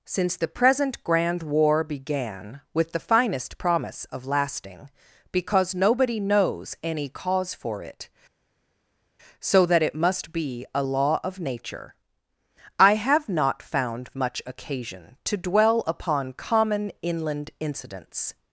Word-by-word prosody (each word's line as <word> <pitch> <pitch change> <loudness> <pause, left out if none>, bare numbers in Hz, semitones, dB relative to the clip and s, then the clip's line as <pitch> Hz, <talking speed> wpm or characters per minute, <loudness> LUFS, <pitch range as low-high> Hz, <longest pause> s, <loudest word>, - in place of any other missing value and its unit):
Since 180 -2 -1
the 165 - -1
present 265 - +3
grand 170 +1 +1
war 155 +1 +3
began 135 -6 -6
(with 165 0 0
the 165 - -4
finest 225 - +2
promise 175 -2 -1
of 130 0 -10
lasting, 140 -5 -3 0.4
because 185 0 +1
nobody 230 +4 +3
knows 200 -1 +1
any 155 -4 -3
cause 185 +5 -2
for - - -6
it, - - -13 1.3
so 190 -2 +5
that 170 -2 +4
it 155 - 0
must 175 +1 0
be 130 -7 -4
a 140 - +1
law 135 +3 +1
of 185 +1 -6
nature), 130 -8 -7 0.8
I 200 +2 +10
have 275 +6 +2
not 150 -7 0
found 125 -3 -3
much 130 -2 -2
occasion 125 - -9
to 210 - 0
dwell 215 +5 +3
upon 145 -5 -2
common 210 - 0
inland 155 -3 -3
incidents. 115 - -6
165 Hz, 130 wpm, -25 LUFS, 140-190 Hz, 1.3 s, I